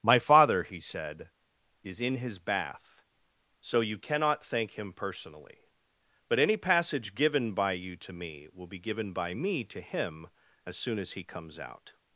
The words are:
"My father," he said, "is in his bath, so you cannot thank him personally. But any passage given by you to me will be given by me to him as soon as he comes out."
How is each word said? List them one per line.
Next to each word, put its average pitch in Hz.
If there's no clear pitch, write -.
"My 120
father," 127
he 90
said, 78
"is 92
in 127
his 120
bath, -
so -
you 107
cannot 151
thank 117
him 101
personally. 78
But 117
any 190
passage 160
given 131
by 98
you 90
to -
me 80
will 90
be 92
given 107
by 87
me 151
to -
him 82
as 90
soon 113
as 95
he 95
comes 80
out." -